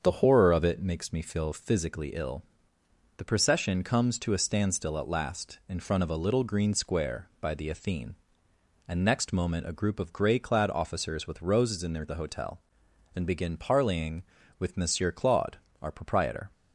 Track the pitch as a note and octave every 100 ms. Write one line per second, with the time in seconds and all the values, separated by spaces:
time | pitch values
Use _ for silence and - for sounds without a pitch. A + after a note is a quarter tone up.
0 | F3+ F3 C3+ C3+ F#2 E2 E2+ - F#2 E2+
1 | - E2 - F2 D#2 - - G#2+ D#2+ D#2
2 | D2 - C#2 C#2 - _ _ _ _ _
3 | _ - - G#2+ - D#3+ - F#2 F2+ A#2+
4 | B2 A#2+ - F#2+ - G#2 G2 F2 D#2+ D#2
5 | C#2 E2 C#2+ F2+ - - - F2+ - F#2+
6 | E2+ D#2+ F2+ B2+ A#2+ G#2 G#2 G2 - F2+
7 | C#2 A#1+ - _ D#2+ D2+ D#2 D#2 - D#2+
8 | A#1 - _ _ _ _ _ _ - E2+
9 | G2 B2+ - F#2 F2 E2 - D#2+ G#2 G#2
10 | F#2 - G#2 B2+ - A2+ G#2 D#2 F2 E2+
11 | - D#2+ - D#2+ E2+ G#2+ A#2+ F#2+ F2 D#2+
12 | D#2 D#2+ D2+ - G1+ - _ _ _ _
13 | _ F#2 F2 F2 F2 D#2+ - C3+ B2 E2+
14 | D#2+ E2 - _ _ _ - - F2 -
15 | F2+ - C3 A2+ - - _ _ B2 -
16 | - G2+ E2 - G2 _ _